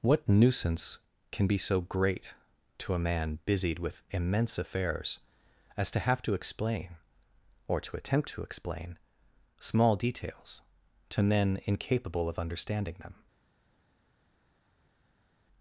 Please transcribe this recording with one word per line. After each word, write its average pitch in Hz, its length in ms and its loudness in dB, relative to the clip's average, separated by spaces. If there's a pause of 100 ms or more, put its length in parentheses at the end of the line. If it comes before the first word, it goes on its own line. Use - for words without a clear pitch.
What 135 240 4
nuisance 104 680 4 (340)
can 101 140 0
be 95 140 2
so 95 200 2
great 92 540 -2 (460)
to - 160 -2
a 87 40 0
man 82 460 -2
busied 87 320 0
with 85 320 -6
immense 98 480 0
affairs, - 640 -4 (580)
as 101 140 0
to - 80 -2
have 127 240 0
to 110 100 -2
explain, 92 640 -4 (720)
or 85 140 0
to - 160 -8
attempt - 320 -2
to - 120 -10
explain, 85 560 -8 (600)
small 113 360 4
details - 680 -6 (460)
to - 120 0
men 101 460 4
incapable 95 600 0
of 82 100 -4
understanding 90 580 -4
them? - 240 -16 (2500)